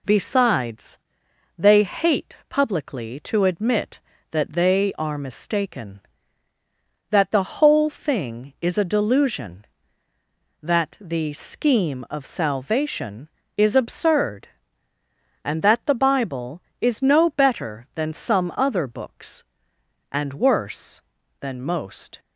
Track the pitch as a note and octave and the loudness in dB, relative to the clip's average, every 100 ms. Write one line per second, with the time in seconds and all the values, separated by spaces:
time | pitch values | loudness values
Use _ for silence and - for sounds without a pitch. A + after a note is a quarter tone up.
0 | - G#3 - C4 B3 D#3+ A#2+ A2 - - | 4 2 4 2 4 2 -2 -8 -16 -20
1 | _ _ _ _ _ - G3 G#3 G3+ - | _ _ _ _ _ 2 6 6 4 0
2 | E4+ D4 - - _ - C4+ F3 - C3 | 0 0 -4 -20 _ -2 0 0 -4 -8
3 | A2+ C3+ - G#3+ F#3+ F3 A3+ A3 - - | -8 -10 -2 2 2 2 0 0 -2 -14
4 | _ _ _ D#3 C#3+ D#3 F3+ F#3+ G3+ - | _ _ _ -2 -2 2 2 2 0 -2
5 | D#3 D3 C#3 - - G#3 G3+ C3+ G#2+ G2 | -4 -4 -6 -8 -4 -4 -4 -8 -12 -14
6 | _ _ _ _ _ _ _ _ _ _ | _ _ _ _ _ _ _ _ _ _
7 | _ G3+ G3 G#3 F#3+ - D4 D4+ D4+ - | _ 2 4 0 -2 4 6 6 2 -2
8 | - B3 B2+ A#2 C#3 _ E3+ F3 F3+ G#3+ | -2 -2 -2 -8 -12 _ -2 0 0 0
9 | G#3 C4 C#4 - G#2 F2+ _ _ _ _ | 2 2 0 -2 -10 -12 _ _ _ _
10 | _ _ _ _ _ _ D#3 E3+ D#3 - | _ _ _ _ _ _ 0 0 0 -10
11 | F#3 E3 D#3 D3 - - D4+ A#3+ E3+ B2+ | -6 -4 -2 -4 -6 -2 2 2 0 -4
12 | - D#3 - - D#3 C3+ C#3+ A#3 D4 - | -8 -10 -8 -2 0 -2 -2 -2 -2 -6
13 | A#2 G#2 D3+ _ _ - G#3+ B3 A#3 - | -8 -10 -16 _ _ 0 2 2 0 -2
14 | E4 D4+ B2+ G2+ - _ _ _ _ _ | 2 2 0 -6 -18 _ _ _ _ _
15 | _ _ _ _ - D#3+ G3 A#3 - B3 | _ _ _ _ -6 0 2 2 0 2
16 | C4+ C4+ G3+ C3 B2 E3 _ _ B3 A3 | 2 2 -2 -4 -8 -12 _ _ -2 2
17 | C4 D4 E4 - C4+ - A#2+ G#2+ - - | 4 4 4 2 2 2 -8 -10 -10 -6
18 | D#3 D#3 - G3 F3 - A3 G#3+ C3 B2 | -4 -2 0 0 0 -2 0 0 -4 -8
19 | - _ - - _ _ _ _ _ _ | -12 _ -10 -10 _ _ _ _ _ _
20 | _ C#3+ D3 C#3 C4 F3+ G2+ - - - | _ -6 -4 0 2 2 -2 -8 -10 -12
21 | _ _ _ _ C#3 B2+ C3+ F3 G2 - | _ _ _ _ -8 -6 -4 -4 -2 -6
22 | - - _ | -6 -14 _